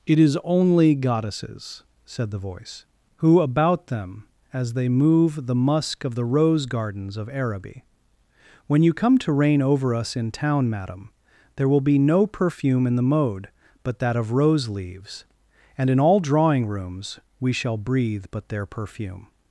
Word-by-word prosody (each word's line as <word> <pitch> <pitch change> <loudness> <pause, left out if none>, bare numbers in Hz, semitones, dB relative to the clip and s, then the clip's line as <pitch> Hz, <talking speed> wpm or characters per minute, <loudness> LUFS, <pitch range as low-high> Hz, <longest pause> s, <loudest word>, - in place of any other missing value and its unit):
"It 155 - +4
is 155 -3 +5
only 175 -3 +4
goddesses," 115 -7 -6 0.2
said 115 -5 -7
the 105 - -7
voice, 95 -2 -13 0.3
"who 165 +2 +6
about 165 +4 +1
them 105 -3 -9 0.3
as 125 -3 -5
they 125 0 -2
move 155 +3 +3
the 125 0 -2
musk 140 +3 0
of 135 -5 -5
the 120 -1 -3
rose 155 +4 +2
gardens 105 -4 -7
of 110 +1 -9
Araby. 125 -2 -7 0.8
When 145 +2 +3
you 165 -1 +4
come 240 +9 +4
to 175 - -3
reign 145 0 +3
over 135 -2 +1
us 115 +1 -5
in 115 -3 -4
town, 145 -2 -1
Madam, 100 0 -11 0.4
there 135 -1 0
will 145 0 +4
be 145 0 +3
no 160 +9 +4
perfume 140 -10 -1
in 120 - 0
the 125 - 0
mode 125 -8 -1 0.3
but 125 -3 -6
that 120 -2 -1
of 115 -2 -3
rose 145 +1 +2
leaves, 95 -1 -11 0.5
and 130 - 0
in 130 - +3
all 170 +8 +5
drawing 150 - +2
rooms 95 -2 -9 0.2
we 130 -1 -1
shall 115 -2 -3
breathe 110 -3 -3
but 105 -1 -11
their 100 -2 -6
perfume." 100 0 -12
130 Hz, 170 wpm, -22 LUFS, 110-150 Hz, 0.8 s, who